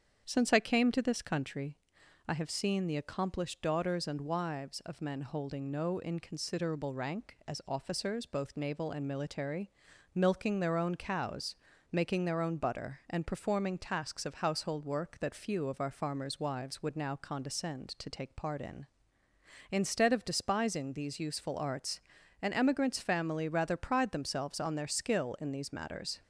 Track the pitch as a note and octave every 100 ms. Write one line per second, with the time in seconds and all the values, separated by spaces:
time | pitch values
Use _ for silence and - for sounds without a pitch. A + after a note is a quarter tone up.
0 | _ _ - B3 A#3+ A3+ - A#3+ B3 B3
1 | B3 A#3 - D3+ C3 C#3+ C#3+ - _ _
2 | - - - D#3 D#3 - G3+ G3 F3+ D3
3 | - - F#3+ F#3 E3+ - D#3+ D#3 F3 F3
4 | E3 D3 C#3+ E3+ E3+ C#3+ C#3 - - -
5 | D3+ C#3 C#3 D#3 C#3 C#3 C#3 C#3+ E3+ F#3
6 | - E3+ - D#3 - F3 E3+ D#3 C#3+ C3
7 | C3 F#3 - - - D3 - C3+ - F3+
8 | G3 A3+ A#3 C#3+ C#3 - C#3+ D3+ D#3+ D3+
9 | C#3 C#3 D3 - C#3 D#3+ G3+ _ - -
10 | - F3+ F#3 F#3+ A3 G3+ E3+ E3 F3 F3
11 | - F#3 A#2+ B2+ - - - - _ F3
12 | E3+ F#3 F3+ E3 E3 D#3+ C3 A#2+ - C3+
13 | - F3 E3 F#3+ - G3+ G3 F#3 - F3+
14 | D3+ - D3+ - E3 D#3 - D3+ D3 C#3+
15 | E3+ - D3 - - G3+ C3+ C3+ C#3 -
16 | D3+ C#3 C3+ - D3 C3 C3 - D#3 D3+
17 | C#3+ C#3 - C#3 C3+ - E3+ C3+ - -
18 | C#3+ - C3 - D#3 D3 - - C#3 _
19 | _ _ _ _ - - - G3 G3 -
20 | A3+ A#3 - D#3+ - G3+ A3+ F3 C3+ C3+
21 | C#3+ - D3+ - - - D3+ C3 - -
22 | _ - - _ G3+ - C4 C#4 C4+ -
23 | - F3 E3 D#3 D#3+ E3 E3 E3+ - C4
24 | B3+ D3+ C#3 C#3 C#3+ - D#3+ D3+ D3 -
25 | - G#3 B2 - D3 C#3 C#3+ F#2+ D#2+ -
26 | - -